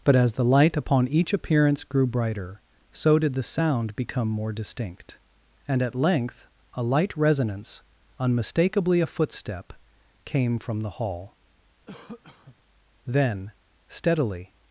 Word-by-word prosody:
But 140 Hz, -, +6 dB
as 125 Hz, -2 st, +5 dB
the 125 Hz, +1 st, 0 dB
light 140 Hz, +6 st, +6 dB
upon 135 Hz, -4 st, +2 dB
each 160 Hz, +8 st, +1 dB
appearance 150 Hz, -6 st, +3 dB
grew 135 Hz, -1 st, +1 dB
brighter, 110 Hz, -5 st, -4 dB, 0.3 s
so 155 Hz, 0 st, +4 dB
did 155 Hz, -3 st, 0 dB
the 130 Hz, 0 st, -2 dB
sound 120 Hz, -9 st, 0 dB
become 125 Hz, -1 st, -3 dB
more 110 Hz, 0 st, -3 dB
distinct; 110 Hz, -3 st, -8 dB, 0.5 s
and 130 Hz, -3 st, +1 dB
at 125 Hz, -, -3 dB
length 130 Hz, -2 st, 0 dB, 0.3 s
a 125 Hz, -, -5 dB
light 140 Hz, -, +1 dB
resonance, 135 Hz, -10 st, 0 dB, 0.4 s
unmistakably 175 Hz, -, +2 dB
a 165 Hz, -, +2 dB
footstep, 155 Hz, -1 st, -4 dB, 0.5 s
came 120 Hz, -4 st, 0 dB
from 110 Hz, -1 st, -5 dB
the 105 Hz, -2 st, -7 dB
hall. 95 Hz, -4 st, -7 dB, 1.7 s
Then 120 Hz, -7 st, 0 dB, 0.3 s
steadily 110 Hz, -, -2 dB
125 Hz, 125 wpm, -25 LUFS, 110-150 Hz, 1.7 s, But